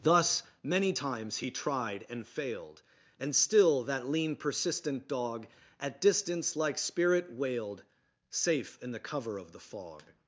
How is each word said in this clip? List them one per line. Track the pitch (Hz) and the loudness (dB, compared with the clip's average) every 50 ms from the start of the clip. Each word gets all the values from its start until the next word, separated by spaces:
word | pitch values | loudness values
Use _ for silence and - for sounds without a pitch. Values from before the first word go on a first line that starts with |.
Thus | 110 156 170 175 160 - - - - - _ _ - | 6 6 6 6 6 4 0 -2 -4 -10 _ _ -4
many | 139 175 190 196 190 | -2 0 2 2 2
times | 175 - 143 139 123 113 110 107 104 - | 0 0 -4 -4 -4 -4 -6 -8 -6 -6
he | 123 131 | -6 -6
tried | 123 - - 156 139 131 117 107 101 98 107 - | -6 -4 -2 -2 0 0 -2 -4 -4 -6 -8 -8
and | 120 120 104 | -8 -8 -8
failed, | - - - 143 131 110 95 82 78 78 - _ _ _ _ _ _ _ - | -8 -8 -6 -4 -4 -6 -6 -8 -12 -16 -20 _ _ _ _ _ _ _ -6
And | 131 147 135 | -6 0 2
still | - - - 214 214 196 165 147 131 120 | 0 2 6 6 8 8 8 6 4 0
that | 139 139 131 120 | 0 -4 -2 -2
lean, | 131 151 160 160 156 147 | 0 0 0 0 0 -2
persistent | - - 147 127 - - 180 - - - 151 139 123 - | -2 -2 -4 -2 0 -2 -2 -2 -2 -4 -4 -4 -4 -4
dog | - 143 127 120 120 117 113 110 - - - - - _ _ | -4 -4 -2 -2 -2 -4 -8 -10 -14 -20 -20 -20 -20 _ _
At | 139 143 135 - | -6 -6 -4 4
distance, | - 202 190 - - 175 175 170 156 - - | 4 6 6 6 -2 -2 -2 -2 -2 -2 -2
like | 151 156 151 135 - | 0 0 0 0 -2
spirit | - - - 170 175 175 180 175 175 175 | -6 -4 0 2 4 4 4 4 2 -2
wailed, | 117 120 139 131 127 117 110 101 101 92 - _ _ _ _ _ _ _ _ _ | -4 -2 -2 0 0 -2 -2 -4 -8 -10 -14 _ _ _ _ _ _ _ _ _
Safe | - - - 170 165 139 101 - - - | -6 -2 0 2 2 0 -2 -6 -12 -10
in | 131 127 | -8 -8
the | 120 110 | -8 -8
cover | - - 156 143 117 113 104 98 | -8 -4 -4 -4 -4 -4 -6 -6
of | 90 - | -8 -10
the | - - | -16 -18
fog. | - - - 104 92 85 80 76 - - _ _ _ | -16 -12 -12 -10 -10 -10 -14 -16 -18 -20 _ _ _